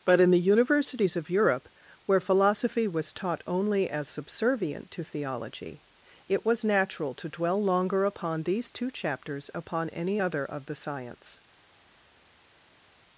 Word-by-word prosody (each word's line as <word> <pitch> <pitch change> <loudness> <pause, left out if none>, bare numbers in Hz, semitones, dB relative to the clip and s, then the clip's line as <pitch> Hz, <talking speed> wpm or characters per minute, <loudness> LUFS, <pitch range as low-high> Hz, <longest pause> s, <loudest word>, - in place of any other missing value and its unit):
But 180 -1 +6
in 180 0 +8
the 175 - +7
universities 230 - +3
of 170 -2 -4
Europe, 195 +5 +3 0.4
where 195 -1 +5
philosophy 205 +5 +3
was 160 -5 -3
taught 175 -5 -4
only 195 +1 +1
as 150 -1 -4
subservient 190 - -2
to 170 - -7
theology, 135 -7 -7 0.4
it 195 - 0
was 230 0 +2
natural 190 -9 +1
to 165 - -9
dwell 175 +6 0
longer 185 0 +2
upon 165 -5 -2
these 205 +8 -2
two 250 +1 -4
chapters 145 - -6
upon 165 -1 -4
any 185 +6 -2
other 170 -8 -1
of 140 0 -9
the 150 - -7
science. 140 -5 -10
180 Hz, 140 wpm, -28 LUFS, 160-205 Hz, 0.4 s, in